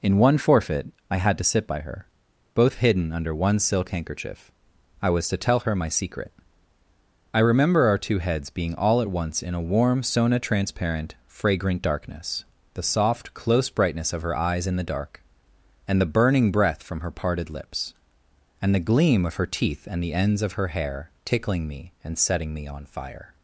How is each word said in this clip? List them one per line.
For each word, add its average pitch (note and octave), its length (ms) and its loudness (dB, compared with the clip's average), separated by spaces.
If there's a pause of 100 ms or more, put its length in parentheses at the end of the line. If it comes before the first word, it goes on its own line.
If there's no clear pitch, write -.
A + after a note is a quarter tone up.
In G2 140 4
one C3+ 220 6
forfeit, G#2 480 2 (240)
I F#2+ 60 0
had F#2+ 200 2
to F2 60 -6
sit - 240 0
by D2 140 -4
her, D2 260 -12 (480)
both A#2+ 220 4
hidden F#2 340 2
under D#2+ 240 -4
one G2+ 240 2
silk F#2+ 300 0
handkerchief: - 600 -8 (480)
I F#2+ 120 2
was F2 180 0
to F#2 80 -2
tell A#2+ 220 2
her A2 160 -2
my E2+ 140 -2
secret. - 440 -6 (1000)
I A2+ 40 4
remember C3+ 440 4
our G#2 160 4
two - 180 -2
heads D#2+ 320 -2
being E2+ 240 -4
all A2+ 300 2
at G#2 80 -4
once E2+ 320 -4
in F2+ 100 -6
a F2 80 -2
warm, A#2+ 400 2
sona A#2+ 380 0
transparent, E2+ 760 -4 (140)
fragrant F#2+ 560 0
darkness, - 600 -6 (300)
the - 80 -6
soft, - 500 -2
close A#2+ 360 0
brightness E2 440 0
of E2 80 -6
her E2 160 -4
eyes F2 300 -2
in F2+ 100 0
the F2 80 -2
dark, C#2+ 360 -8 (640)
and F#2+ 140 2
the D#2+ 140 0
burning B2 360 4
breath F#2 320 2
from D#2+ 200 -8
her E2+ 100 -6
parted E2+ 380 -4
lips, - 440 -10 (680)
and G2 120 4
the F2+ 140 0
gleam A#2+ 380 4
of E2 100 -4
her F2+ 100 0
teeth - 400 -4
and F2 160 -4
the E2 120 -4
ends G2+ 280 2
of G2+ 120 -4
her G2 140 -2
hair D2+ 440 -6 (140)
tickling F2+ 420 -2
me C#2+ 240 -10 (140)
and E2 120 -6
setting D#2+ 360 -2
me D2 140 -10
on C#2+ 180 -12
fire. - 480 -14 (100)